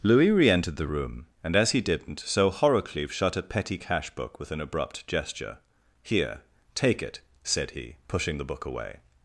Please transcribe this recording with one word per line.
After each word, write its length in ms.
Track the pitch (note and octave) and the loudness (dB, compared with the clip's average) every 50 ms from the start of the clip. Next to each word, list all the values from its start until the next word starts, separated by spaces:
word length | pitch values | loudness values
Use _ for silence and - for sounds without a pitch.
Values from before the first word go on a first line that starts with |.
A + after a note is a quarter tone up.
| - | 6
Louis 280 | G#2 A#2 C3 E3 G3+ | 6 6 8 8 6
re 180 | A3 G3 D#3 A2+ | 6 6 6 6
entered 280 | F#2 F2 E2 F2 D2+ | 6 4 2 -2 -4
the 100 | D2 D#2 | -4 -4
room, 400 | C#2+ D2+ D2 C#2 A#1+ A#1 A#1+ B1 _ _ _ - | -2 -2 -2 -4 -4 -8 -12 -14 _ _ _ -6
and 120 | E2+ E2+ | 2 2
as 160 | G2+ A2+ - | 4 4 4
he 100 | - C3 | 2 0
didn't 380 | F#2+ - E2 D2 - - D2+ - - | 2 2 0 -2 -2 -10 -12 -10 -8
so 240 | - - G#2 G2 G2 | -2 2 4 4 4
Horrocleave 640 | F#2 - D3+ D3 C3+ G#2 - - - D#2 D2 C#2+ | 4 4 4 4 4 4 0 -2 -6 -6 -6 -4
shut 240 | - - G2 F#2 - | -2 0 0 0 0
a 60 | F#2+ | -2
petty 360 | - - - A2 F#2 - G2+ | -6 -2 -4 -4 -2 -2 -6
cash 320 | E2+ - - F2+ D#2 D2+ - | -8 -4 -2 -2 -2 -2 -6
book 280 | _ - B1+ - - - | _ -8 -10 -10 -8 -14
with 120 | - - | -10 -8
an 100 | D#2 D2+ | -6 -6
abrupt 440 | D2+ C#2 - D#2 C2+ - - - - | -6 -4 -2 -4 -4 -4 -6 -16 -8
gesture. 500 | - E2+ D#2+ D2+ - - - A#1+ G1+ A1 - _ _ _ _ _ _ _ _ _ | -4 -4 -4 -4 -4 -10 -10 -10 -10 -12 -16 _ _ _ _ _ _ _ _ _
"Here, 380 | - A#2 F#2+ D2 A1+ G#1+ - _ _ _ _ _ _ _ | 0 0 0 0 0 -6 -12 _ _ _ _ _ _ _
take 260 | - C#3 B2+ A2 - | 0 0 2 2 0
it!" 200 | - - - - _ _ _ _ _ | -4 -10 -10 -16 _ _ _ _ _
said 280 | - - E2+ C#2 - | -4 -2 -2 -2 -6
he, 240 | - C#2 A#1+ A1+ - _ _ | -8 -12 -12 -12 -16 _ _
pushing 300 | - - F2 - F2 D#2 | -4 -4 -2 -2 -2 -4
the 80 | C#2+ C#2 | -4 -6
book 220 | C2+ D2 - - | -6 -8 -8 -8
away. 320 | C#2 B1+ A#1+ A1 G1+ G1+ - _ _ _ _ | -8 -8 -8 -8 -10 -12 -16 _ _ _ _